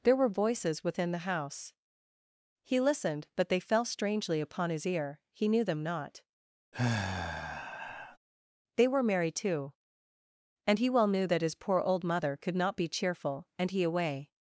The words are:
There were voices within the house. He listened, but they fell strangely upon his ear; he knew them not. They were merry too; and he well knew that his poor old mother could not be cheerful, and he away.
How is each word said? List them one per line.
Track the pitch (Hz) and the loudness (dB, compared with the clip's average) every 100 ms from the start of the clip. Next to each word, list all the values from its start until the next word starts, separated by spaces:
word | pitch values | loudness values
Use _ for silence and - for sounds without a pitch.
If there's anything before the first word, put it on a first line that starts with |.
There | 233 | 6
were | 262 262 | 6 4
voices | 190 214 240 170 156 | 2 0 0 -2 -2
within | 175 180 175 | -2 -2 -2
the | 175 | -2
house. | 180 175 143 - - _ _ _ _ _ _ _ _ _ | -4 -4 -4 -10 -16 _ _ _ _ _ _ _ _ _
He | - 254 | -2 2
listened, | 262 302 175 147 - | 2 0 -2 -4 -6
but | - 180 | -4 0
they | 185 | 0
fell | - 220 | 2 0
strangely | 240 - 208 214 202 160 | 0 -2 -2 -2 0 -2
upon | 151 - 170 | -2 -4 -2
his | 160 | -2
ear; | 180 175 143 147 _ | -2 -2 -4 -8 _
he | - 214 | -2 2
knew | 226 | 2
them | 208 156 | 2 -2
not. | 156 170 143 - _ _ _ _ _ - 120 110 95 90 85 80 78 78 - - - - - - _ _ _ _ _ - | -2 -4 -8 -14 _ _ _ _ _ -2 0 0 -2 -4 -6 -8 -8 -10 -12 -12 -12 -14 -16 -20 _ _ _ _ _ 2
They | 254 | 4
were | 269 | 4
merry | 233 185 165 | 2 2 0
too; | - 208 156 135 _ _ _ _ _ _ _ _ _ - | -2 -2 -2 -4 _ _ _ _ _ _ _ _ _ 0
and | 208 | 2
he | 254 | 4
well | 254 208 | 4 4
knew | 190 185 | 2 2
that | 165 | 2
his | 165 | 0
poor | - - 185 | -2 0 0
old | - 185 | 2 0
mother | 175 175 151 139 | 0 0 -2 -4
could | - 180 | -4 0
not | 180 - | 0 -2
be | 170 | -4
cheerful, | - 185 175 147 139 - - | -2 -2 -2 -4 -4 -10 -4
and | 180 | -2
he | 190 | 2
away. | 170 170 165 139 143 _ | 0 0 -2 -4 -10 _